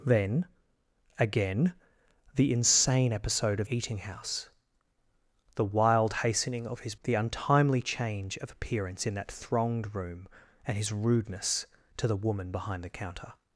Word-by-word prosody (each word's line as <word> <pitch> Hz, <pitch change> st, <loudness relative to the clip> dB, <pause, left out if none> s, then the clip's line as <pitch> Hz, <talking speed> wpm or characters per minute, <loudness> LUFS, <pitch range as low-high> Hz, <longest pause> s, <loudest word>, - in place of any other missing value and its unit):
Then, 125 Hz, -, +3 dB, 0.7 s
again, 115 Hz, -, +2 dB, 0.6 s
the 135 Hz, +2 st, +4 dB
insane 125 Hz, +1 st, +6 dB
episode 105 Hz, -1 st, 0 dB
of 105 Hz, -, -3 dB
eating 115 Hz, -2 st, -3 dB
house 95 Hz, -, -6 dB, 1.1 s
the 110 Hz, -, +1 dB
wild 110 Hz, +1 st, +4 dB
hastening 115 Hz, +1 st, 0 dB
of 120 Hz, +1 st, -8 dB
his 115 Hz, -4 st, -8 dB
the 125 Hz, -, +1 dB
untimely 130 Hz, +5 st, +3 dB
change 105 Hz, -6 st, -4 dB
of -, -, -11 dB
appearance 95 Hz, -4 st, -5 dB
in 110 Hz, -, -2 dB
that 100 Hz, 0 st, -7 dB
thronged 115 Hz, -3 st, -2 dB
room 90 Hz, -1 st, -8 dB, 0.4 s
and 105 Hz, -, -3 dB
his 105 Hz, 0 st, -1 dB
rudeness 105 Hz, -3 st, 0 dB, 0.3 s
to -, -, 0 dB
the 110 Hz, -3 st, 0 dB
woman 100 Hz, -3 st, -3 dB
behind 95 Hz, -1 st, -6 dB
the 90 Hz, -, -10 dB
counter. -, -, -11 dB
110 Hz, 135 wpm, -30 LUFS, 100-120 Hz, 1.1 s, insane